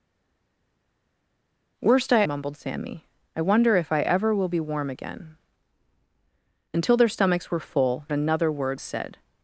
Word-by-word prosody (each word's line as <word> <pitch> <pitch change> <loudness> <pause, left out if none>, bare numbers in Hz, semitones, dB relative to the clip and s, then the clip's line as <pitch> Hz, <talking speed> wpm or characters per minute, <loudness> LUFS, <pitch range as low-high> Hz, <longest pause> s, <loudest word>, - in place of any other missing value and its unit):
"Worst 260 +1 +3
I," 220 -3 +6
mumbled 145 -4 -3
Sammy. 155 +1 -8 0.3
"I 160 - -1
wonder 215 +4 +4
if 165 -3 0
I 150 -1 +2
ever 215 +5 +1
will 195 -3 0
be 170 -1 -1
warm 150 -3 -4
again." 155 +4 -11 1.4
Until 170 +9 +3
their 240 -1 +5
stomachs 185 -4 0
were 170 - -1
full, 135 -2 -1
another 155 +2 +1
word 135 -2 -4
said. - - -7
160 Hz, 135 wpm, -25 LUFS, 145-200 Hz, 1.4 s, I